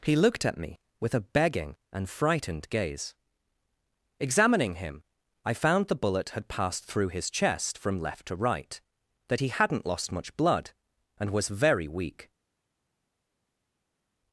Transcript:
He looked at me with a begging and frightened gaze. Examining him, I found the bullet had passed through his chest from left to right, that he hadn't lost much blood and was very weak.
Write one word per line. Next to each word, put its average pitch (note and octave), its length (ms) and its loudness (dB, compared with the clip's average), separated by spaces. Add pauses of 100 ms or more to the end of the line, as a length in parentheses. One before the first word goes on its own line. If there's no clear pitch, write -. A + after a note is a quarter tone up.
He D3+ 120 2
looked G#3 300 4
at A2+ 120 0
me D#2+ 200 -8 (220)
with A2+ 140 -2
a A#2+ 80 2
begging A#2 540 -2 (160)
and F#2+ 180 -6
frightened D3 600 -2
gaze. E2 460 -4 (1040)
Examining C#3+ 560 4
him, D#2 280 -8 (400)
I A#2 100 0
found F3+ 340 2
the F#3 80 0
bullet F#2+ 340 0
had - 180 -8
passed - 380 -2
through G2 240 2
his F2 200 -4
chest - 480 -2
from G2 220 -2
left D#2 280 -6
to F#2+ 80 -4
right, F#2+ 440 -2 (480)
that B2 140 0
he C3+ 80 0
hadn't D3+ 380 0
lost F2 260 -2
much F2 240 -6
blood C#3+ 360 2 (460)
and G2+ 140 -4
was G2+ 160 0
very G#2 400 2
weak. D#2+ 420 -8 (2000)